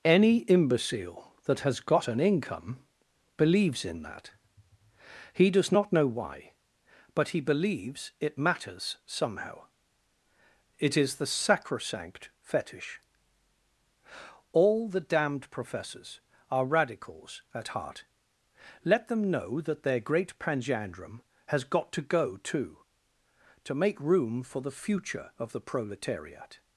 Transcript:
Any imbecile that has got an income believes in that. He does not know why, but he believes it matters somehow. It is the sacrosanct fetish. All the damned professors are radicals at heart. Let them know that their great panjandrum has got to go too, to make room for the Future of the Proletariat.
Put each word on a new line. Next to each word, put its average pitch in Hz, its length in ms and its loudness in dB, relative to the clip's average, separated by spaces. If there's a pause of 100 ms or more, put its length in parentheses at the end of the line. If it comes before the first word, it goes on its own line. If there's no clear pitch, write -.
Any 208 320 8
imbecile 123 920 2 (120)
that 135 160 0
has 135 200 0
got - 280 2
an 117 120 -2
income 131 640 0 (540)
believes 165 480 2
in 82 160 -8
that. - 300 -16 (1000)
He 185 200 6
does 185 200 2
not 202 220 4
know 156 140 4
why, 110 460 -8 (600)
but 156 160 0
he 180 100 -2
believes 147 800 -2
it 151 180 -4
matters 139 680 -4
somehow. - 600 -6 (1120)
It 143 180 2
is 139 200 0
the 139 100 -4
sacrosanct - 1120 -2
fetish. - 600 -6 (1500)
All 214 380 4
the 185 120 -2
damned 147 500 0
professors - 680 -10 (300)
are 131 160 2
radicals 131 800 -2 (100)
at 113 160 -8
heart. - 360 -10 (760)
Let 226 240 2
them 214 220 0
know 127 320 -2
that 151 220 -6
their 131 160 0
great 160 400 -2
panjandrum 110 840 -4 (280)
has 143 140 0
got - 280 -2
to - 100 -4
go 147 360 0
too, - 480 -6 (800)
to 139 100 -6
make 190 240 0
room 139 420 2
for 131 220 -8
the 135 100 -6
Future - 680 -4
of - 140 -6
the 120 80 -6
Proletariat. 101 1000 -6 (160)